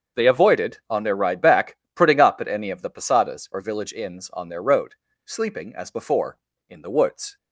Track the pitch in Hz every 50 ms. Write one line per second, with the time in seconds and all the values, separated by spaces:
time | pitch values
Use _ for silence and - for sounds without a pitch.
0 | _ _ _ 123 117 127 127 131 175 214 165 107 85 - - _ _ _ 113 107
1 | 107 110 98 98 98 90 92 87 - 160 139 92 - - _ _ _ _ _ -
2 | 175 151 147 143 143 107 - - 120 - 101 104 107 98 92 90 - 90 _ -
3 | - - 139 117 104 92 67 76 - _ - 98 92 107 107 107 101 - - 107
4 | 107 92 87 92 - - - - 90 85 85 85 95 131 143 110 - - _ _
5 | _ _ _ _ _ - - - 220 214 208 - 82 107 - - 92 - _ 117
6 | - - 147 110 76 67 - _ _ _ _ _ _ _ 92 82 76 92 113 147
7 | 127 - - - - - _ _ _ _